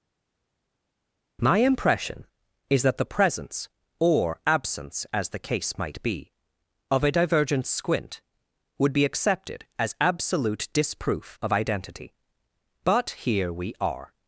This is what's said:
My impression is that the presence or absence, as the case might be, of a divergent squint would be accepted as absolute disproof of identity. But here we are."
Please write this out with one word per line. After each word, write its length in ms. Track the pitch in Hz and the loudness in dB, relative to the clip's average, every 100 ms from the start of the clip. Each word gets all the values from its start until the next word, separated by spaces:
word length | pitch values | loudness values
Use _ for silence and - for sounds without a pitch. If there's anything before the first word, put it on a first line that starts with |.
| _ _ _ _ _ _ _ _ _ _ _ _ _ - | _ _ _ _ _ _ _ _ _ _ _ _ _ 0
My 160 | 117 185 | 2 4
impression 680 | 262 262 - 113 - - - _ _ _ _ | 4 4 2 0 -4 -12 -16 _ _ _ _
is 140 | 135 | 2
that 160 | 160 - | 2 0
the 80 | 127 | -4
presence 640 | - 190 - 71 - - _ _ _ | 2 2 2 -10 -12 -12 _ _ _
or 400 | 170 143 85 80 | 2 4 2 0
absence, 640 | - 156 - - 71 - - | 0 0 -2 -8 -8 -10 -4
as 160 | 107 92 | -2 -2
the 100 | 101 | -8
case 400 | - 110 - - | -4 -4 -4 -6
might 240 | 82 - | -6 -4
be, 300 | 120 87 - _ _ _ _ _ _ | -4 -4 -10 _ _ _ _ _ _
of 140 | 135 | 2
a 80 | 147 | 2
divergent 520 | 165 170 156 151 135 | 2 2 2 2 0
squint 560 | - - - 143 - - _ _ _ _ _ _ | -2 -6 0 -2 -2 -18 _ _ _ _ _ _
would 160 | 139 | 2
be 120 | 135 | 4
accepted 600 | 139 - 214 185 - - - - | 0 2 0 0 -4 -14 -12 -4
as 160 | 113 - | -4 2
absolute 680 | 160 175 - 165 117 110 - | 0 0 -2 0 0 -2 -2
disproof 640 | 147 151 - - 92 - - | 0 -2 -4 -2 -2 -6 -8
of 100 | 107 | 0
identity. 600 | 104 110 101 95 - 64 _ _ _ _ _ _ _ | 0 0 -2 -4 -14 -16 _ _ _ _ _ _ _
But 260 | - 220 247 | 2 2 0
here 420 | - - 104 90 | -4 0 0 0
we 220 | 85 92 - | -4 -6 -2
are." 320 | 92 65 69 _ | -4 -4 -12 _